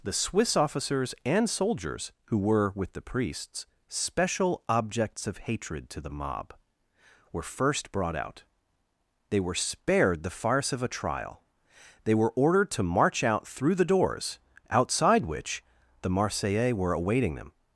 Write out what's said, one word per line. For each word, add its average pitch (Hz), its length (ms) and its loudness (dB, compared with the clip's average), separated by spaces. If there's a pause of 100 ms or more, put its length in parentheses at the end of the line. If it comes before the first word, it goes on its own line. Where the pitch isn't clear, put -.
The 98 100 -6
Swiss - 440 0
officers 139 560 0 (120)
and 202 220 2
soldiers, 127 640 -4 (140)
who 117 140 0
were, 104 360 4
with 95 180 -4
the - 100 -10
priests, - 640 -6 (200)
special - 800 -2
objects 113 600 0
of - 220 -8
hatred 80 420 -6
to - 100 -10
the 71 80 -10
mob, 71 460 -8 (760)
were 85 120 -6
first - 480 -2
brought 87 240 -2
out. - 280 -8 (840)
They 104 100 2
were 90 140 -2
spared 101 720 0
the 90 80 -4
farce 131 420 0
of 123 80 -6
a 123 60 -2
trial, 67 560 -6 (600)
they 110 120 4
were 110 180 4
ordered 170 380 4
to 113 120 -2
march 101 400 2
out 110 240 0
through 160 280 0
the 180 100 4
doors, 170 540 0 (320)
outside 156 540 4
which 73 380 -6 (380)
the 95 80 -2
Marseillais 104 640 2
were 90 200 0
awaiting 90 420 0
them. - 180 -14 (220)